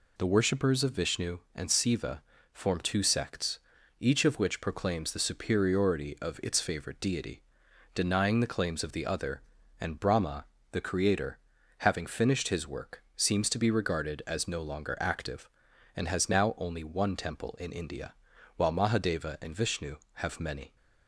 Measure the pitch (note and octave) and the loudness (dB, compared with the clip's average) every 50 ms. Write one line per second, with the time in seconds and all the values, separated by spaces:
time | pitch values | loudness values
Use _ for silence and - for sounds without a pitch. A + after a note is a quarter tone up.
0 | _ _ _ - F#2+ F2+ F#2+ G#2+ A#2 - C#3 C3+ - C3 C3 C3 C#3 C3 A#2 - | _ _ _ -4 0 4 4 4 4 4 0 2 2 2 2 2 0 -2 0 0
1 | F2 - - - F2 F2 F2 F2 _ _ _ - G2 G2 - - - A#2+ A#2+ G2+ | 0 0 0 -2 -2 -4 -6 -8 _ _ _ -8 0 2 2 2 4 4 2 2
2 | - B1+ C2 - _ _ _ _ _ _ _ - - G2+ F#2 E2 - - - G#2 | 0 -4 -6 -8 _ _ _ _ _ _ _ -2 0 0 0 0 -2 0 0 2
3 | F#2+ - - - - - - - - - - - _ _ _ _ _ _ _ _ | 2 2 2 0 -2 -6 -8 -6 -6 -6 -6 -8 _ _ _ _ _ _ _ _
4 | A2 A#2 C#3+ - - D3+ C#3 - G2+ F#2 - - - G2 - - - F#2+ F2 D#2+ | 2 2 2 4 4 2 4 4 0 0 0 -2 -4 -6 -4 -2 -2 -2 -2 -2
5 | D#2 - - D#2+ - - - - - - A2+ G#2 G2 F#2 F#2 G2 G2+ F#2+ F2 D2+ | -4 -6 -4 -2 -4 -4 -4 -6 0 2 4 4 6 4 4 4 4 4 2 0
6 | C#2+ C#2+ C#2+ - - E2 - - - - - - - - D#2+ D2+ - C#2 C#2 - | -2 -8 -8 -6 -6 -8 -6 -6 -6 -2 -2 0 0 -2 -6 -4 -6 -10 -10 -4
7 | - G2 F2+ D2+ - - - - _ _ _ _ _ _ - - - _ _ - | -2 -2 -2 -2 -4 -8 -12 -14 _ _ _ _ _ _ -20 -20 -20 _ _ 0
8 | F2+ F2+ F#2 F#2 G2 G2+ A2 A#2 A#2+ - - - F#2 E2+ D#2+ D#2 - D#2+ - - | 2 4 4 4 4 4 4 4 2 2 0 -2 0 0 0 -4 -6 -4 -4 -4
9 | C#2+ - F#2+ - - C#2 C#2 - - - _ _ - - - _ G#2 E2+ D#2 D2+ | -2 -2 -2 -2 -2 -6 -6 -8 -12 -20 _ _ -20 -20 -12 _ -8 -8 -6 0
10 | - G2+ G#2+ A2+ F#2+ D#2 C#2+ C#2+ - _ _ _ _ _ - F#2 - - - F#2 | 4 4 4 4 4 0 -4 -8 -12 _ _ _ _ _ -6 -4 -4 -2 0 2
11 | F#2+ G2+ G2 - C2+ C2+ - _ _ _ _ _ _ _ _ _ - G#2 - - | 4 4 4 2 -2 -6 -8 _ _ _ _ _ _ _ _ _ 4 4 4 4
12 | E2+ - - - A2+ B2 C3+ - - - G2 D#2+ D2+ D2 C2+ B1+ - _ - - | -6 -6 0 2 4 4 4 2 0 -2 -2 -2 -2 -6 -8 -8 -8 _ -16 -20
13 | _ _ _ - - - G#2 G2+ G#2+ - - A#2 A#2 A2+ A2 A2+ G#2 - F2+ D#2 | _ _ _ -2 0 2 2 2 2 0 2 2 2 4 4 2 0 0 -2 0
14 | D2+ D2+ D2+ C#2+ - - D#2+ D#2 - - F2 E2+ D#2+ D2+ D2 D2+ D2+ - C#2 - | -2 -4 -6 -6 -6 -6 -4 -4 -2 -2 -4 -4 -4 -6 -6 -6 -4 -6 -4 -2
15 | - F2+ E2+ - - - B1+ - - _ _ _ _ _ _ _ - _ _ - | -2 -2 -2 -2 -4 -8 -8 -8 -12 _ _ _ _ _ _ _ -20 _ _ -4
16 | E2+ D#2+ F#2 F2 - - G2+ G2 G2+ A2 - - F2+ F2 E2 E2 D#2 D#2 E2+ F#2 | -2 -2 0 0 2 4 4 4 4 4 2 -2 -4 -4 -4 -6 -8 -6 -2 0
17 | G2+ G2+ F#2 - - F2 - - - - - - F2+ F2 - F2 E2+ D2 - - | 0 0 0 -2 -4 -6 -6 -6 -10 -10 -8 -8 -10 -8 -6 -8 -8 -8 -8 -10
18 | - - - _ _ _ _ - - - _ - F2 D#2+ D#2+ F2+ G2+ G#2+ A#2 A2 | -10 -12 -14 _ _ _ _ -20 -20 -20 _ 0 0 2 4 2 2 2 2 2
19 | F2+ F2+ E2 D#2+ - D#2 D2 - - D#2+ E2 G2 - - - - - C#2+ C#2+ - | 2 0 -2 -2 -4 -8 -8 -8 -10 -10 -2 -2 -2 -2 -2 -4 -6 -10 -10 -12
20 | - _ _ - - E2 - - E2 D#2 D2 C#2 B1+ - _ _ _ _ _ _ | -16 _ _ -6 -6 -6 -4 -4 -6 -6 -4 -6 -10 -16 _ _ _ _ _ _
21 | _ | _